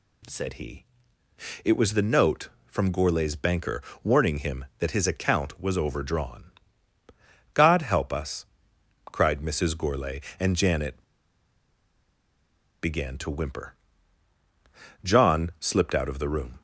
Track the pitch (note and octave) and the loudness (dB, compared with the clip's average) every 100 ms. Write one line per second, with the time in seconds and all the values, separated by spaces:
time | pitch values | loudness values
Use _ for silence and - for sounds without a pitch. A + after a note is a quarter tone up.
0 | _ _ - - C2 - A#1 B1 _ _ | _ _ -18 -8 -8 -8 -14 -14 _ _
1 | _ _ _ _ - - G2+ A2+ G#2+ G#2 | _ _ _ _ -14 -4 0 2 4 2
2 | G#2 C#3+ F#2 - - _ _ - G2 F2+ | 4 4 4 2 -10 _ _ 0 0 4
3 | F#2 E2 D#2 D2+ F2 F2 - A#1 - - | 2 2 0 0 0 0 -2 -8 -10 -8
4 | G#2 C#3 G#2 D2 C#2+ C2 C2+ _ E2+ A2 | 2 4 4 0 -4 -6 -10 _ -2 0
5 | F2 D#2+ - G2 C#2 - F#2+ F#2 D2+ C#2 | -2 -2 0 0 -2 -6 -4 -2 -2 -4
6 | C#2 D#2+ C2 A1 A1 _ _ _ _ _ | -4 -4 -4 -12 -20 _ _ _ _ _
7 | - _ _ _ _ - D#3 F3 B2+ F2 | -20 _ _ _ _ 4 6 6 2 0
8 | C2 C#2 D2 - - _ _ _ _ _ | 0 -6 -6 -12 -16 _ _ _ _ _
9 | - - D#2 D2 D#2 - E2+ D#2+ D2+ C#2 | -16 0 2 2 -4 -2 -2 -2 -4 -4
10 | C2+ C#2 - - F#2+ F2+ F#2+ D#2+ D2 - | -6 -10 -14 -2 -2 2 2 2 -2 -8
11 | _ _ _ _ _ _ _ _ _ _ | _ _ _ _ _ _ _ _ _ _
12 | _ _ _ _ _ _ _ _ E2+ D2 | _ _ _ _ _ _ _ _ -4 -4
13 | C2 C#2 - D2 D2+ - - _ _ _ | -6 -8 -6 -4 -6 -8 -14 _ _ _
14 | _ _ _ _ _ _ _ _ - _ | _ _ _ _ _ _ _ _ -20 _
15 | F2+ A2+ A2 D#2 E2 - - G2 - C#2+ | 2 6 6 4 -2 -6 -2 0 0 -2
16 | C2 C#2 C#2+ D2+ B1 B1 | -4 -4 -2 -2 -6 -12